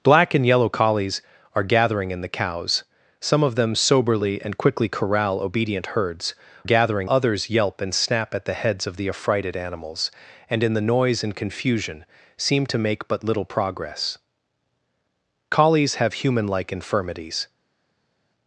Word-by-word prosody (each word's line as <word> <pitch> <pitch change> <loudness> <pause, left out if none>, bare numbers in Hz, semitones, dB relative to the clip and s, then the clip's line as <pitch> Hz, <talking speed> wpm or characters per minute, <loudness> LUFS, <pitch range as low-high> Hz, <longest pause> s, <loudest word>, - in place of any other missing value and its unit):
Black 155 +6 +7
and 145 -5 +4
yellow 125 -1 +6
collies 105 -3 +1 0.3
are 105 - +1
gathering 110 -2 +2
in 90 -1 -6
the 90 - -7
cows, 90 -6 -1 0.4
some 150 0 +2
of 140 -4 +2
them 115 -2 +1
soberly 110 -6 +3
and 105 -1 -7
quickly 125 -6 +2
corral 105 -2 0
obedient 100 -1 -2
herds, 85 -1 -3 0.3
gathering 115 -5 +2
others 125 -7 +2
yelp 105 -4 0
and 95 -2 -4
snap 110 +1 +1
at - - -4
the - - -3
heads 105 -4 -2
of 95 -4 -8
the 100 -1 -3
affrighted 95 -1 -2
animals, 85 -3 -5 0.4
and 115 0 0
in 115 -1 +2
the 110 - 0
noise 120 +1 +2
and 105 -3 -4
confusion 105 - -3 0.3
seem 140 -1 +2
to 125 -1 -1
make 110 -1 -2
but - - -3
little 105 -3 -1
progress. - - -3 1.3
Collies 155 -3 +4
have 115 -3 +1
human 120 -6 0
like 95 -2 -3
infirmities. 90 -3 -4
110 Hz, 155 wpm, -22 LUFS, 95-120 Hz, 1.3 s, Black